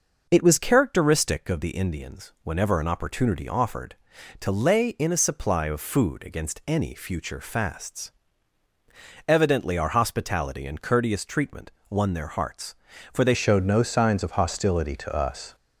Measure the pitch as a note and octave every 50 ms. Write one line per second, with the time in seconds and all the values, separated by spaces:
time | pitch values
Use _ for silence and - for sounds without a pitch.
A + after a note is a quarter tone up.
0 | _ _ _ _ _ _ F3 F3 E3+ F3 E3 - - - B3 B3 C#4+ A#3 - F#3
1 | D#3 D3 D3+ - - - D#2+ D2 _ - F#2 D#2 F2 E2+ - F2 F#2+ F#2 D#2 C#2+
2 | C2 C2 D2+ - - - _ _ _ D#2+ D#2+ F2 G#2 G2+ G2 D#2+ D2+ E2+ F2 -
3 | E2 D2 - - B2 A#2+ F#2 - C#2 A1+ - A#2 B2 - - - - - - _
4 | _ _ _ - - - - - - G#2 F#2+ G2+ A#2 E3 G3+ A3+ A#3+ A#3+ - -
5 | D3 E3 F3+ E3 - - E3 - - G#2+ F#2 E2 D#2 D2+ D2+ D2+ - - - C#3+
6 | A#2 D#2+ B1+ A1 - F2 - E2 D#2 D2+ - - _ - D#3 E3 F#2+ B1 - -
7 | - - F#2 D#2+ - - - C#2 - - - A#2 G#2+ E2 - - - - _ -
8 | - - _ _ _ _ _ _ _ _ _ _ _ _ _ _ _ _ _ -
9 | - - - - - - D#3 D#3+ D#3+ C#3+ C#3+ B2 - F2 F2+ E2+ D#2 D2+ - A#2
10 | A#2 - - A2+ - - G2+ E2+ C#2+ C2+ C2 C2 C2+ C2+ D2+ D#2+ - - B2 A#2+
11 | A#2+ A#2 G#2 F#2+ - - - D#3 C#3+ - - - - - _ _ _ _ G#2 G2
12 | G#2 G2 F2 E2 D2 E2+ - - D#2+ - - - - - - _ _ _ - -
13 | - - - - B2+ B2+ B2 - - - G#2 G2 F#2 G2 G2+ A2+ A#2 - - A#2+
14 | A#2 A2 G#2 F#2+ - F2 - - F2+ F2 - - - G2+ F2+ E2+ D#2 D2 C#2 -
15 | - - - D2 C#2 C2 - - - - - _ _ _ _ _